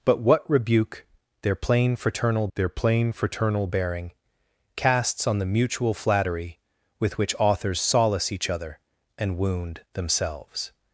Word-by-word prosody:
But 125 - +4
what 125 +9 +4
rebuke 115 -6 +2 0.4
their 100 -2 +1
plain 120 +5 +2
fraternal 110 -1 0
their 95 -2 0
plain 115 +3 +1
fraternal 105 -1 -1
bearing 90 -2 -3 0.6
casts 125 -1 +2
on 110 -2 +1
the 95 - -1
mutual 115 +3 +1
flattery 85 -5 -1 0.4
with - - -2
which - - 0
authors 100 -4 +2
solace 110 -5 +3
each 95 - -2
other 85 -4 -6 0.4
and 95 -5 -3
wound 90 -3 -3
themselves! 85 -4 -2
105 Hz, 130 wpm, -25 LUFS, 90-115 Hz, 0.6 s, But